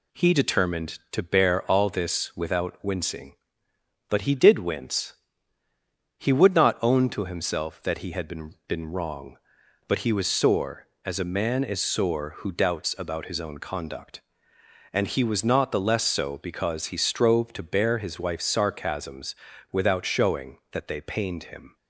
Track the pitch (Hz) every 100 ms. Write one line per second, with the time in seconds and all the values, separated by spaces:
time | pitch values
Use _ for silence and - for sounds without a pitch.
0 | _ - 175 156 - - 90 85 80 -
1 | _ - 87 95 92 90 - 95 101 90
2 | 85 - - - 82 90 90 - 101 95
3 | - - 69 _ _ _ _ _ _ _
4 | _ 104 110 135 185 165 87 76 127 -
5 | - _ _ _ _ _ _ _ _ _
6 | _ _ - 131 190 175 135 - 117 131
7 | 127 120 90 87 - 82 80 - - 85
8 | 95 90 78 80 78 - - 82 80 90
9 | 82 71 67 - _ _ _ _ _ 104
10 | 120 104 90 - 139 92 69 71 - _
11 | - 90 90 95 113 127 123 101 - -
12 | 95 80 73 - 101 87 95 82 - -
13 | 82 80 80 87 80 73 - 92 80 -
14 | - - _ _ _ _ _ _ - 98
15 | 101 - 117 101 110 131 131 104 98 113
16 | - - 71 71 90 - 90 80 - 87
17 | - - 117 117 117 - 82 98 113 117
18 | 101 - 87 85 - 113 104 - 87 76
19 | - 67 69 - - - _ 95 98 92
20 | - - 104 76 67 69 _ 87 - 76
21 | - - 98 85 - - - _